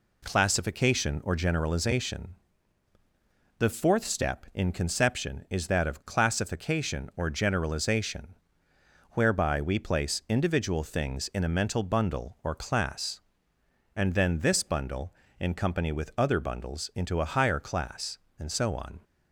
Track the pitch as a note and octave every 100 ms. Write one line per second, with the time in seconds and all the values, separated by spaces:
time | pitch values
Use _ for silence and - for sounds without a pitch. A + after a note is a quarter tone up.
0 | _ _ - G#2+ G2 - F2 - B2+ B2
1 | D2+ D2 - F2 F2 E2 D#2+ E2+ A#2 B2
2 | - - F2+ F2+ _ _ _ _ _ _
3 | _ _ _ _ _ _ A2+ - E3 G#3+
4 | - - C2+ C2 - - F2+ - E2+ -
5 | B2 - - C#2+ - G2 D#2+ F#2 D#2 C#2+
6 | - - A2+ - G2 F2 - D#3+ - C#2+
7 | C2 - E2+ D2 G#2 F#2+ D#2+ D#2 - A2
8 | - - E2 - _ _ _ _ _ _
9 | _ - A2+ F#2+ D#2+ D2 D2 G#2+ - D#2+
10 | C#2+ - - A2+ E3+ D#3 G2 E2 D2+ E2+
11 | C#2+ C2+ - G2+ E2+ F2 G#2 A#2 F#2 A2
12 | G#2 C#2 A#1+ - E2 D2+ - B2 C#2+ -
13 | - - _ _ _ _ _ _ _ -
14 | F#2+ F2 F2+ E2 C3+ F#3 - D#2 C2 C2
15 | D#2 _ _ _ F2 F2 F#2+ F2 E2 D2+
16 | D#2 - C#3 G2 C#2+ A#1+ A#1+ D#2 - -
17 | F2 E2+ D#2 C3 C3 D2+ - F2+ C2+ -
18 | - - _ - E2 - A#2 D2 - -
19 | _ _ _